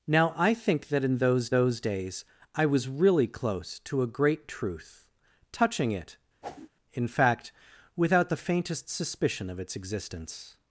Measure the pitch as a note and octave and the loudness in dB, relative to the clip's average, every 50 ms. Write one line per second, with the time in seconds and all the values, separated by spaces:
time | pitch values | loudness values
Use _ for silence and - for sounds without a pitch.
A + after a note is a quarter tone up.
0 | _ - D3+ D#3+ E3 E3 D#3 D#3 E3+ G#3 A#3 A#3 - - E3 D3 - - D3 C#3 | _ 2 4 4 4 2 2 0 2 2 2 2 0 0 0 0 0 -2 -2 0
1 | C3 C3 C3 A#2+ C3 B2+ B2+ B2+ A#2+ - C3 B2+ B2 B2+ A#2+ A2 - A2+ G2+ F#2+ | 2 2 2 2 4 4 4 2 2 2 2 4 4 2 0 -2 -4 -4 -4 -4
2 | F#2 F#2 F#2 - - _ _ _ - _ _ - D#3 D3+ C#3+ C3+ A#2+ C3 C3+ C#3+ | -4 -6 -10 -12 -16 _ _ _ -20 _ _ 0 2 2 2 0 0 -2 -2 2
3 | F3 G3 F#3 D#3 B2 A2 - - - A2+ G2 F2 E2 - - - _ - C#3+ C3+ | 4 4 6 4 2 0 -2 -4 -4 -2 -2 -4 -6 -10 -16 -16 _ -4 -2 -2
4 | B2+ A#2 A2 - C#3+ D3 D#3 D#3 - - - - B2 G2 E2+ D#2 - - - - | -2 -2 0 0 2 2 2 0 -8 -16 -10 -6 -6 -6 -6 -6 -14 -20 -20 -20
5 | _ _ _ _ _ _ _ _ _ _ - - A#3 A3+ A3+ - D3 A#2 G#2 F2+ | _ _ _ _ _ _ _ _ _ _ 0 0 0 0 2 -2 -2 -2 -2 -4
6 | D#2+ - - _ _ _ _ _ - - - - - - _ _ _ _ _ C3 | -6 -12 -20 _ _ _ _ _ -16 -16 -14 -16 -20 -20 _ _ _ _ _ -4
7 | A#2+ A#2 - - C3+ A#2+ A#2 - - - _ _ - - - - - _ _ - | -4 -2 2 4 4 4 4 0 -6 -20 _ _ -20 -20 -20 -20 -20 _ _ 0
8 | E3+ D#3 F#3 F3+ E3+ E3+ E3 C#3 - - F3 F3 F3 - E3 - - - - - | 2 4 4 4 4 2 -2 -4 -2 -2 0 0 -2 -4 -8 -8 -8 -12 -8 -8
9 | E3+ - - _ D#3+ C#3+ - - G2+ F#2 F2+ F2+ F#2 - - G#2 F#2 F#2+ G#2+ G2+ | -6 -8 -2 _ -2 -2 0 -2 -8 -8 -8 -8 -8 -8 -10 -12 -8 -6 -6 -6
10 | - - - E2 D#2+ - - - - - - _ _ _ | -6 -8 -12 -12 -12 -12 -14 -16 -18 -20 -20 _ _ _